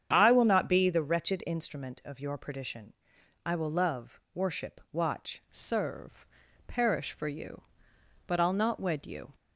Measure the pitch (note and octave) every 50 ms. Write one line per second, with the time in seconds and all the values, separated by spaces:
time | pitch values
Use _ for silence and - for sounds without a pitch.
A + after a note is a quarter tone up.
0 | _ _ - E3+ G3 A#3 B3 B3 A#3 A3 G3 F#3 - - F3+ F#3 F#3 F#3 E3 E3+
1 | D3+ C#3 E3 E3+ - - F#3+ E3+ - - E3+ E3 - - - C#3+ C3+ B2+ B2 -
2 | _ C#3 C#3 B2+ C#3 C#3+ C#3+ C#3 - - C3+ C3+ B2+ - - A#2 G#2+ - - _
3 | _ _ _ _ _ _ _ _ _ F3 F3 E3 D#3+ D3+ D#3 F3 F#3 E3+ C#3 B2
4 | A#2 A#2+ - - _ _ _ E3 F#3+ F#3 - - - E2+ _ - - _ - D#3+
5 | E3+ D3+ B2 - _ - - - _ _ - - - - A#3 A3 E3+ C3+ - -
6 | - - - - - _ _ - _ _ _ _ _ - - - A#3+ A3+ E3+ D3+
7 | - - - - D#3 D3+ C#3+ - - - - - _ _ _ _ - _ _ _
8 | _ _ _ - _ - F3+ E3+ E3+ F3+ F#3+ G3 G#3+ A#3 - - F#3 F#3 D#3+ C#3+
9 | - - D#2+ D2 C2 - - _ _ _ _